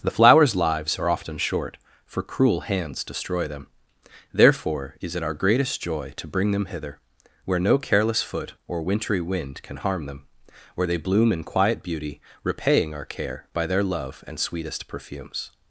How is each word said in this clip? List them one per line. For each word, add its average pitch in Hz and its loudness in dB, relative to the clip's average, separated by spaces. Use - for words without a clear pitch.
The 123 0
flowers' 127 8
lives 80 0
are 87 0
often 80 -2
short, 80 -4
for - -4
cruel 104 2
hands 87 -4
destroy 87 -4
them; 71 -8
therefore 87 4
is 85 -6
it 85 -2
our 78 -2
greatest 113 0
joy 73 -4
to - -10
bring 95 0
them 101 0
hither, 76 -8
where 92 0
no 101 4
careless 110 2
foot 76 -6
or 82 -2
wintry 98 0
wind 82 -4
can - -10
harm 90 -2
them, 69 -10
where 90 0
they 87 0
bloom 101 4
in 82 -2
quiet 98 0
beauty, 78 -6
repaying 90 0
our 73 -8
care 65 -8
by 82 0
their 92 2
love 80 -4
and 80 -10
sweetest - -6
perfumes." - -10